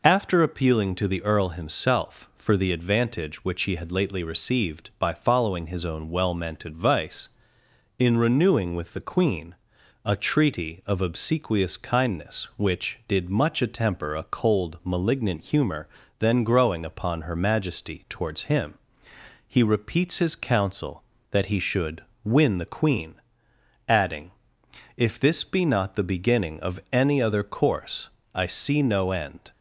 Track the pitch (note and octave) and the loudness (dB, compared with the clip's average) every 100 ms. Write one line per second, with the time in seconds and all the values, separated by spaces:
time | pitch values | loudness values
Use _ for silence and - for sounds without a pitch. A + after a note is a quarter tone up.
0 | D3+ F#3+ - F3 D#3+ - C3 A#2 G2 F2+ | 4 2 2 4 4 4 4 4 2 0
1 | G2 F#2+ G#2 G#2 F#2 E2 D#2 - C3 A#2+ | -2 0 2 2 2 -4 -6 -2 0 0
2 | D#2+ - - _ - G2+ F#2+ E2+ F2 G#2+ | -2 -12 -20 _ 0 2 2 -2 0 0
3 | A#2+ - D2+ - F#2 F2 - E2+ E2 F2+ | 0 -4 -8 -6 -6 -4 -4 -4 -4 -2
4 | G2 F#2+ E2 D#2+ - B2+ F#2 D2+ - _ | -2 -4 -4 -4 -2 -2 -2 -6 -18 _
5 | F2 E2 - B2 A2+ F2+ D#2+ F2 E2+ D#2+ | -4 -2 0 2 2 -2 -4 -6 -4 -6
6 | D#2+ F2 F#2 E2+ E2 D#2+ E2+ D#2+ G#2+ C3 | -4 -2 0 -2 -6 -8 -12 -2 0 0
7 | D#2+ - - _ _ _ _ _ _ _ | -4 -10 -14 _ _ _ _ _ _ _
8 | B2 A#2 A#2 B2+ F#3 C3+ F2 F2 E2+ - | 2 4 4 4 4 2 0 -4 -6 -10
9 | - - F3 E2+ E2+ - _ _ _ _ | -4 0 0 0 -8 -20 _ _ _ _
10 | G#2 G2+ - - D#3 G#2 D#2+ E2+ - F#2+ | -2 -2 0 2 2 0 -8 -8 -4 0
11 | F2+ D#2+ - C3 - G#2 F#2 - - B2 | 0 -2 -2 -2 0 0 0 -4 -2 0
12 | B2+ F2 - - - - G2+ F2+ - - | 0 -4 -8 -10 -10 -2 0 0 -4 -10
13 | - G2 F2 G#2 D#3 - A#2+ - A2+ F2 | -2 -2 0 0 0 0 -4 0 -2 0
14 | D2+ D2+ - - A#2 G#2 F2 D#2+ F2+ F2+ | -4 -6 -8 -2 2 2 0 -6 -4 0
15 | F#2+ C3+ A2 D#2+ - D3+ A#2+ D#2 - - | 0 0 -2 -4 0 0 2 -2 -10 -20
16 | - _ A2 A#2+ A2+ B2 A#2+ E2+ D#2+ - | -20 _ 2 2 4 4 4 0 -6 -4
17 | F2+ E2 D#2+ E2+ G2 A2 F#2+ - - D#2 | -4 -2 -4 0 2 2 -2 -8 -10 -14
18 | _ - D#2+ D#2 - D3 D#2 - _ _ | _ -8 -6 -6 -2 -2 -2 -12 _ _
19 | - - - - _ B2+ A2 G#2+ - E3+ | -20 -20 -20 -20 _ 2 4 2 0 -2
20 | F3 - E3 - - A#2 G2 - D2 D2+ | -2 0 -2 -2 0 0 0 -4 -10 -12
21 | _ _ _ G2+ F#2+ G2+ - G2 D#2+ D#2+ | _ _ _ 0 2 -2 0 -2 -4 -8
22 | - _ G#2 B2+ D3 F#2 E2+ - D#3 A2 | -18 _ 2 4 4 2 -4 -2 0 0
23 | D#2+ - _ _ _ _ _ _ - A2 | -4 -16 _ _ _ _ _ _ 2 2
24 | F#2 D#2 D2+ _ _ _ _ - - - | 2 -4 -12 _ _ _ _ -20 -20 -2
25 | A#2 - C#3+ E3 - F#3+ F3 G#2+ F#2+ - | -2 2 0 0 -2 0 2 2 0 -2
26 | F#2 F#2 G#2 A#2+ E2 D#2+ F#2 F2+ _ B2+ | -2 0 2 2 0 -4 -6 -6 _ 2
27 | C#3 C#3+ A2 G#2 G2+ - C#3+ D#2 - - | 2 2 2 0 -4 0 0 0 -6 -10
28 | - _ _ - F2+ - - D3 C3+ G2 | -12 _ _ -4 -2 -2 0 0 2 2
29 | F#2 F#2 D2 - - _ | 0 -2 -6 -12 -20 _